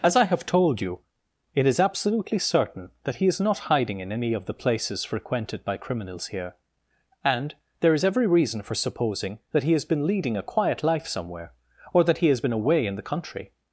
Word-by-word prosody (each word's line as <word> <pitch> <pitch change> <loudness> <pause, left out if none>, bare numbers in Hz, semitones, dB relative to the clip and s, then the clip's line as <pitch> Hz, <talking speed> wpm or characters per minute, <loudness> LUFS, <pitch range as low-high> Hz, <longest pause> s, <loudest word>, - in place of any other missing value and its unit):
As 170 0 +5
I 245 - +8
have 180 -3 -1
told 175 - +3
you, 90 -2 -4 0.5
it 135 -1 +3
is 135 - +3
absolutely 205 +2 +1
certain 95 - 0
that - - -4
he 190 - +2
is 185 +1 +2
not 205 +1 0
hiding 125 -10 +2
in 95 +1 -8
any 115 +1 -1
of 105 -5 -4
the - - -5
places - - -1
frequented 120 -4 -5
by 100 -1 -3
criminals 95 -8 -6
here, 90 -3 -7 0.7
and 140 +2 +1 0.3
there 165 -1 +6
is 155 - +1
every 195 +6 +3
reason 160 - +3
for 110 - -6
supposing 105 -3 -2
that 150 -3 +2
he 165 +3 +3
has 155 - +1
been 150 -2 0
leading 190 - 0
a 100 - -3
quiet 215 -6 0
life 160 0 +1
somewhere, 85 - -7 0.4
or 175 - +7
that 165 -1 +2
he 170 - +4
has 135 -5 +3
been 115 - -1
away 130 +4 +2
in 100 - -3
the 100 - -8
country. - - -7
140 Hz, 210 wpm, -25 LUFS, 105-175 Hz, 0.7 s, I